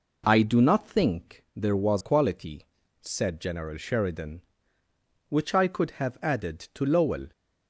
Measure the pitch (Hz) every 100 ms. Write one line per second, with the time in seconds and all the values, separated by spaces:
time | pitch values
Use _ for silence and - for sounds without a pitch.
0 | _ _ 107 110 107 120 131 214 - 220
1 | 151 82 - - _ - 104 98 104 101
2 | - 147 127 87 80 76 _ _ _ _
3 | - - 104 82 92 85 78 78 - 120
4 | 95 82 78 82 _ _ _ _ _ _
5 | _ _ _ 147 151 190 185 185 165 -
6 | 131 - 160 131 90 80 - - 139 170
7 | 147 73 67 _ _ _